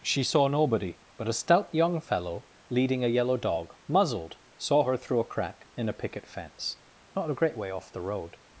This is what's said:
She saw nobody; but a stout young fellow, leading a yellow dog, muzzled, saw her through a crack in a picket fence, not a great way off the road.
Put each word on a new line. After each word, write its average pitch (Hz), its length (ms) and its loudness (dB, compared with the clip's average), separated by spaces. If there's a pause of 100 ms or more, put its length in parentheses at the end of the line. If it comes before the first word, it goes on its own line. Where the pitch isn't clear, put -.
She 139 200 0
saw 139 240 4
nobody; 120 520 0 (160)
but 110 140 -4
a 113 40 -2
stout - 380 2
young 165 300 0
fellow, 90 460 -4 (220)
leading 127 340 2
a 120 100 2
yellow 123 240 2
dog, 92 380 -4 (120)
muzzled, 135 520 0 (180)
saw 147 260 2
her 127 140 2
through 123 220 0
a 110 120 -2
crack - 360 -4 (100)
in 113 100 -2
a 104 60 -2
picket - 320 -8
fence, - 520 -10 (380)
not 175 140 -2
a 143 60 -2
great 156 200 0
way 101 140 -4
off 95 220 -8
the 92 100 -8
road. 92 360 -6 (240)